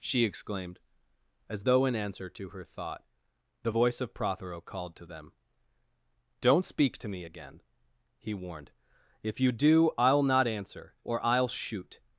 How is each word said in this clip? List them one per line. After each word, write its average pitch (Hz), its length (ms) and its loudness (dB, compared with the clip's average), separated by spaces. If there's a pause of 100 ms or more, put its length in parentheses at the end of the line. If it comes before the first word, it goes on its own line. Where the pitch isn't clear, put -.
she 120 240 2
exclaimed. 95 540 -6 (680)
As 104 160 -8
though 127 220 4
in 127 80 0
answer 101 360 -4
to 95 200 -10
her 90 140 -12
thought, 82 400 -10 (580)
the 117 80 -2
voice 117 320 2
of 120 140 -6
Prothero 92 480 -6
called 90 340 -10
to 87 100 -16
them. 80 280 -16 (1040)
"Don't 127 260 4
speak - 340 2
to 113 100 -8
me 92 160 -8
again," 82 400 -14 (560)
he 107 160 -6
warned. 87 380 -8 (500)
"If 110 180 -4
you 127 120 4
do, 156 440 4
I'll 139 280 4
not 131 220 2
answer, 101 580 -6
or 117 200 -2
I'll 123 240 2
shoot!" - 520 -8 (180)